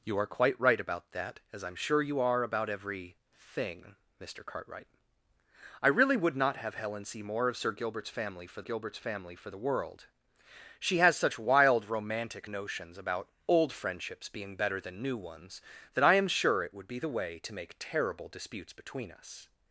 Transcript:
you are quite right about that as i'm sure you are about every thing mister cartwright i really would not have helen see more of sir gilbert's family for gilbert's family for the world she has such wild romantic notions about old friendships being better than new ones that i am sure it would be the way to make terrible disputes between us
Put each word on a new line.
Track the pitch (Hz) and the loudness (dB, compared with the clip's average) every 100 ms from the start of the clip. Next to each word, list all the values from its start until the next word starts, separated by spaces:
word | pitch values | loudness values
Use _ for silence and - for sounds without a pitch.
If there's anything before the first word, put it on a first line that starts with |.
you | - 101 | -2 -2
are | 104 | -2
quite | - 127 - | 4 2 6
right | 127 107 | 4 4
about | 87 87 _ | 0 -6 _
that | 90 95 - _ | -6 -6 -8 _
as | 104 | -10
i'm | 92 | -8
sure | 90 - 151 | -6 0 2
you | 147 143 | 2 0
are | 123 123 | 2 2
about | 117 107 107 | 0 -2 -2
every | 101 101 98 90 _ _ | -4 -6 -8 -10 _ _
thing | _ - - 107 87 92 101 _ _ | _ -10 -4 -4 -6 -16 -20 _ _
mister | 95 - | -14 -14
cartwright | - 85 85 87 - _ _ _ _ _ _ _ - - | -10 -10 -10 -14 -14 _ _ _ _ _ _ _ -20 2
i | 135 | 4
really | 156 269 254 | 6 4 6
would | 165 | 2
not | 135 135 - | 4 0 0
have | 110 | -6
helen | - 107 104 | -6 -6 -6
see | 104 113 | -8 -10
more | 104 110 123 | -4 0 0
of | 117 | 2
sir | 117 | -4
gilbert's | 101 117 110 - | -2 -4 -4 -8
family | - 107 90 90 | -6 -6 -6 -12
for | - | -12
gilbert's | 98 113 110 - | -6 -6 -6 -8
family | 120 104 90 90 | -6 -6 -8 -12
for | 104 | -12
the | 95 | -6
world | 127 123 82 90 - _ _ _ - - - - | -2 -2 -2 -10 -20 _ _ _ -20 -20 -20 -6
she | - 180 | 0 6
has | 175 | 6
such | - 151 - | 6 0 0
wild | 110 135 139 120 104 | 4 8 8 6 2
romantic | 110 107 113 117 101 104 | -4 -2 -4 -4 -8 -8
notions | 101 101 - 85 90 | -6 -6 -8 -10 -8
about | 95 90 - _ - | -4 -4 -4 _ 4
old | 170 151 | 4 4
friendships | - 98 90 - 92 - | 0 -6 -4 -10 -10 -10
being | 107 98 | -10 -10
better | 95 104 95 | -2 -2 -2
than | 92 92 | -6 -6
new | 135 120 | -6 -6
ones | 87 80 90 - - - - | -8 -14 -16 -18 -18 -20 -6
that | - | 4
i | 143 | 6
am | 196 190 | 6 4
sure | - 160 104 | 2 2 2
it | 85 | 0
would | 98 95 | -8 -10
be | 123 | -6
the | 156 | -4
way | 117 90 85 | -2 -4 -6
to | - | -10
make | 101 85 - | -10 -12 -12
terrible | - 160 110 82 80 | -4 0 0 -2 -12
disputes | - - 107 85 | -12 -10 -10 -12
between | - - 135 101 | -16 -10 -8 -8
us | - - - - _ _ | -12 -18 -18 -20 _ _